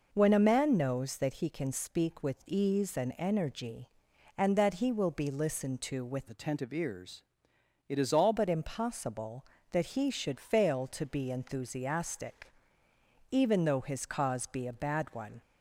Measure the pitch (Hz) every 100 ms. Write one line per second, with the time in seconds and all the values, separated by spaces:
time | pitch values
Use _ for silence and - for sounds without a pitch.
0 | _ 202 202 208 208 240 302 214 135 127
1 | 135 - 135 - 160 - 135 - - 170
2 | 165 - 143 131 - 196 196 196 196 147
3 | 123 - 180 214 151 - 120 120 123 _
4 | _ _ - - 196 202 202 185 254 220
5 | 185 151 143 139 156 - 135 127 - 135
6 | 123 135 - 110 156 147 117 147 160 92
7 | 90 - _ _ _ _ _ _ _ 139
8 | 131 151 202 220 190 160 - - 233 -
9 | 127 110 110 120 - _ _ 180 170 269
10 | 277 - - 135 - 220 190 131 131 -
11 | 147 143 127 127 127 135 123 131 127 160
12 | 165 - 117 _ - _ _ _ _ _
13 | _ _ _ 262 254 196 160 135 135 135
14 | - - 135 127 - 131 123 117 147 151
15 | 147 117 107 117 _ _